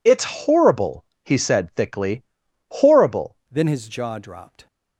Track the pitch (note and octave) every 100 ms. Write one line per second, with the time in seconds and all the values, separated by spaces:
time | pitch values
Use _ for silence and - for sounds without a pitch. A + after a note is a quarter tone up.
0 | A3+ B3+ - - - E4 C#4+ A#2 F#2 C2
1 | _ _ - C3+ - A2+ F2 - A2 -
2 | G2 A#2 _ _ _ _ _ - C#4 D4+
3 | E3 G2+ - _ _ C3 D#3+ C#3 A2 B2
4 | A#2+ A2 G2+ F2 - _ _ _ _